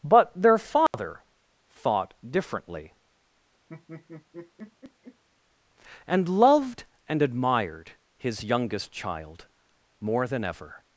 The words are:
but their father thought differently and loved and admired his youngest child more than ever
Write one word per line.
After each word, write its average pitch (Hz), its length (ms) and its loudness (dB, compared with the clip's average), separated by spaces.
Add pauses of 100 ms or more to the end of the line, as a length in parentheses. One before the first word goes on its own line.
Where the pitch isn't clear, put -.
but 190 320 6
their 220 220 6
father 202 640 -2 (460)
thought 101 440 -2 (140)
differently 90 680 -8 (3000)
and 180 220 0
loved 254 580 4 (220)
and 156 140 0
admired 120 720 -2 (260)
his 113 260 -6
youngest 110 480 -2
child 80 540 -12 (540)
more 113 260 0
than 120 180 -4
ever 78 400 -8 (120)